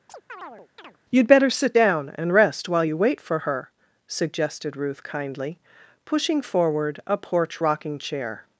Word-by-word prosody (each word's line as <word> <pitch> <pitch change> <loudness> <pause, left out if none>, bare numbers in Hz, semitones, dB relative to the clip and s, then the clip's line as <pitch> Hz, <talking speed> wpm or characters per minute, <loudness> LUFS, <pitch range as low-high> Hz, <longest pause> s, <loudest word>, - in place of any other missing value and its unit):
"You'd 255 -2 +4
better 275 -1 +8
sit 250 -1 0
down 195 - +3
and 165 +3 -3
rest 210 -1 +5
while 170 -2 +1
you 155 -1 -2
wait 230 - +1
for 160 -1 -3
her," 140 -5 -5 0.4
suggested 155 -3 -4
Ruth 140 -2 -6
kindly, 145 +2 -8 0.5
pushing 310 0 0
forward 155 - -1
a 205 +1 0
porch 170 -3 -3
rocking 155 -1 -1
chair. 120 -8 -7
160 Hz, 140 wpm, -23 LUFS, 150-210 Hz, 0.5 s, better